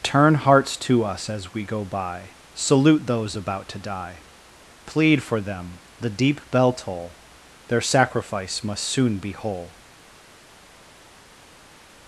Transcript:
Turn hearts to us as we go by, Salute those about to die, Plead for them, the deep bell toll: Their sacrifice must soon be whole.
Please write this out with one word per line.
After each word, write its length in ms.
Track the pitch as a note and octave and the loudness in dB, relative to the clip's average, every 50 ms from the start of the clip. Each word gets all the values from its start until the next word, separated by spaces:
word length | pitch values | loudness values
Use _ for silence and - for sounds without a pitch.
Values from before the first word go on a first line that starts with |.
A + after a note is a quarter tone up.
| - | -4
Turn 320 | - - C#3+ D3 D#3 D#3 | 0 2 4 6 6 4
hearts 420 | C#3 - C3+ C#3 C3+ C3+ - - | 4 6 6 6 6 6 2 -8
to 260 | - - - B2+ A#2+ A2 | -8 0 2 2 2 2
us 260 | G2+ F#2 - - - | 0 -4 -6 -8 -8
as 240 | G#2+ G#2+ F2+ F2 - | -8 -8 -10 -8 -8
we 100 | A2 G#2 | -8 -6
go 220 | F#2+ A2+ G#2+ G#2 | -6 -6 -6 -6
by, 460 | F#2 G2 G2 F#2 F2+ F2 F2+ F#2 - - - - - - | -6 -6 -6 -6 -6 -8 -10 -14 -18 -20 -20 -20 -18 -10
Salute 540 | - - - D3 C3+ C#3 D#3 D#3 D3+ C#3 | -8 2 4 4 6 8 6 6 4 2
those 280 | B2 A#2+ A2+ G#2+ G2 - | -2 -2 -2 -2 -4 -6
about 340 | G#2+ F2+ G2+ G2 G2 F#2+ - | -6 -6 -6 -6 -6 -8 -12
to 100 | - G2+ | -14 -12
die, 420 | F#2 G#2 G2 F#2 F2+ F2 F2+ - - - - - - - - - - - - - - | -10 -8 -8 -8 -10 -12 -14 -18 -20 -20 -20 -20 -20 -20 -20 -20 -20 -20 -20 -20 -20
Plead 360 | - - D#3 D#3 D#3 D#3 C3+ | -6 0 2 4 4 4 4
for 180 | - - A#2 A2 | 2 -2 -4 -4
them, 400 | G2 G2+ G2 F2+ F2+ F2 F2 F2 - - - - | -2 -6 -8 -8 -10 -14 -14 -18 -20 -20 -12 -6
the 100 | A2+ A#2 | -6 -6
deep 300 | G2+ G2+ B2+ C#3 D3 C#3 - - | -2 2 2 2 2 -2 -6 0
bell 200 | - B2+ B2+ B2+ | 2 4 4 4
toll: 460 | B2 - - G2 F#2 F2 F2 F2 - - - - - - - - - - - | 2 0 -8 -10 -8 -8 -10 -12 -16 -20 -20 -20 -20 -20 -20 -20 -20 -20 -6
Their 140 | - A#2+ A#2 | -2 -2 0
sacrifice 840 | - - - C3+ B2+ - - A#2+ - - A2 G2+ F#2+ F#2 - - - | 0 2 4 4 4 4 2 -6 -6 -4 -8 -8 -6 -6 -8 -8 -6
must 220 | G#2+ G2+ - - | -6 -6 -6 -6
soon 340 | - - C#3 C3 A#2+ G#2+ F#2+ | -4 0 0 0 0 0 -2
be 140 | F#2 G2+ F#2+ | -6 -10 -10
whole. 420 | - - A2 G2 F2+ F2 E2+ - - - - - - - - - - - - - - - - - - - - - - - - - - - - - - - - - - - - - - - - - - - - - - - | -8 -8 -8 -8 -8 -10 -14 -18 -20 -20 -20 -20 -20 -20 -20 -20 -20 -20 -20 -20 -20 -20 -20 -20 -20 -20 -20 -20 -20 -20 -20 -20 -20 -20 -20 -20 -20 -20 -20 -20 -20 -20 -20 -20 -20 -20 -20 -20 -20 -20 -20 -20 -20 -20